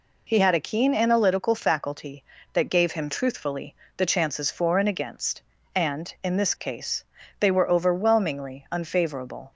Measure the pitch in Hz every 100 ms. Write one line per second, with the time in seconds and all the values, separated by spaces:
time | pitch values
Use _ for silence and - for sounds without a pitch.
0 | _ _ - 214 190 165 - 214 269 254
1 | 233 233 202 185 226 220 185 156 143 143
2 | 143 143 _ - - 180 151 180 175 165
3 | 147 - 254 - 147 139 147 _ - -
4 | 185 185 156 - 143 - 170 180 208 175
5 | 127 - - - _ _ _ 190 160 143
6 | 170 - 180 185 208 - - 117 - -
7 | _ - - _ 202 185 175 175 180 180
8 | 220 226 180 139 139 135 - 175 165 180
9 | 165 139 127 120 127